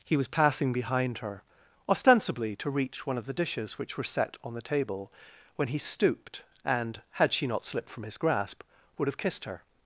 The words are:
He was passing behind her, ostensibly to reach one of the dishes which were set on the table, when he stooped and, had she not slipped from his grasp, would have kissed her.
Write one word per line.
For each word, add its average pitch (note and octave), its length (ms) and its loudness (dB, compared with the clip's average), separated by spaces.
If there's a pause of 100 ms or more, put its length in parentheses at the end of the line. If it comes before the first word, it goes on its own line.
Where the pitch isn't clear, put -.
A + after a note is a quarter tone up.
He D#3 140 2
was C3+ 100 2
passing C#3+ 460 4
behind B2 460 0
her, G2+ 240 -8 (440)
ostensibly A#2+ 680 4
to - 120 -6
reach C3+ 360 -2
one C3 120 -2
of A2+ 80 -6
the C3+ 80 -8
dishes C3 440 -4
which - 200 -8
were A#2 60 -4
set - 400 -2
on A#2 100 -8
the A#2 80 -8
table, G#2 500 -2 (440)
when C#3 140 -2
he C#3 80 -4
stooped - 680 0 (220)
and, A#2+ 360 -2 (120)
had D#3 200 4
she - 140 0
not A2+ 180 -2
slipped - 240 -6
from A#2 140 -10
his G#2+ 140 -10
grasp, A2+ 460 -2 (340)
would C#3+ 100 -2
have C#3 100 -4
kissed - 280 -4
her. F#2+ 160 -10 (240)